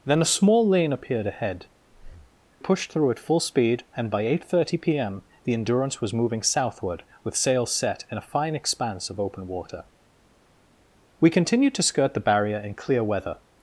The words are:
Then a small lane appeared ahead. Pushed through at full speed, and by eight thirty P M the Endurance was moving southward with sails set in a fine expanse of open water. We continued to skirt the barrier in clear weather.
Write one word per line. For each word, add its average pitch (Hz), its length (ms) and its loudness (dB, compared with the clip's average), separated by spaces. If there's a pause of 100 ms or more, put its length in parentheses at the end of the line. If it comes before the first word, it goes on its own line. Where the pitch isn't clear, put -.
Then 147 160 2
a 160 140 2
small 220 320 4
lane 170 260 4
appeared 117 340 -4
ahead. 95 400 -6 (920)
Pushed - 340 -2
through 147 200 2
at - 80 -4
full 160 200 0
speed, 120 440 0 (120)
and 117 140 -4
by 104 120 -2
eight 131 220 0
thirty 170 340 0
P 156 200 0
M 98 240 -4 (220)
the 123 100 0
Endurance 120 480 0
was 107 100 -2
moving 117 300 0
southward 101 640 -2 (200)
with - 140 -4
sails 127 360 0
set - 360 -4
in 107 80 -6
a - 100 -10
fine 156 280 -4
expanse 110 560 -6
of 92 80 -8
open 98 260 -6
water. 90 380 -10 (1400)
We 165 100 8
continued 240 460 2
to 170 80 -2
skirt 135 320 0
the 110 120 -2
barrier 104 300 2
in 104 160 -8
clear 123 300 -2
weather. 95 380 -4 (200)